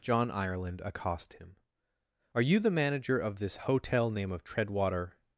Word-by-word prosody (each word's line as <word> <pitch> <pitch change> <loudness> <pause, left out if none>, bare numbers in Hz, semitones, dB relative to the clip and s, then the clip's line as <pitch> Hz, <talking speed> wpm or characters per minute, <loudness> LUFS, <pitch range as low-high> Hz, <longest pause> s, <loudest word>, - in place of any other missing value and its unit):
John 120 0 +3
Ireland 90 -3 -4
accost 85 -4 -5
him. 90 +3 -21 0.8
"Are 120 - +4
you 170 - +6
the 225 0 +4
manager 140 -5 +2
of 105 -3 -3
this 100 -3 -4
hotel 125 -3 +2
name 100 -3 -3
of 90 -2 -7
Treadwater?" 95 -4 -1
105 Hz, 155 wpm, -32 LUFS, 95-125 Hz, 0.8 s, you